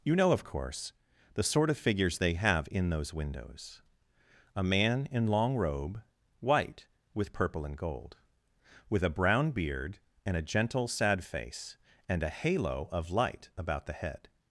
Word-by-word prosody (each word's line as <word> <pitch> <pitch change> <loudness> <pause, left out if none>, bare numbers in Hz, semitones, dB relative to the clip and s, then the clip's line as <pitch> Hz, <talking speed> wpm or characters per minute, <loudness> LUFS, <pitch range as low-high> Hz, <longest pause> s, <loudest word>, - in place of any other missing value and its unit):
You 155 +2 +3
know, 185 -1 +7
of - - +3
course, - - -6 0.4
the - - +1
sort 155 +1 +4
of 150 - +2
figures 95 -7 +2
they 90 -2 +3
have 85 -5 +3
in 90 -3 0
those 75 -3 -3
windows; 75 -3 -9 0.7
a 95 - -1
man 110 +9 +4
in 115 -3 +2
long 110 +5 +3
robe, 90 - -2 0.4
white, - - +2 0.3
with - - -3
purple 80 -2 -2
and 75 -1 -8
gold; - - -7 0.7
with 100 -3 +1
a 90 - +4
brown 95 - +4
beard, 80 - -4 0.3
and 95 - -1
a 80 - 0
gentle, 115 - +1
sad 105 -6 +2
face, 60 -6 -8 0.3
and 85 -3 0
a 80 - 0
halo 160 - -1
of 85 -1 -4
light - - 0
about - - -4
the - - -7
head. - - -8
95 Hz, 165 wpm, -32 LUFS, 80-120 Hz, 0.7 s, know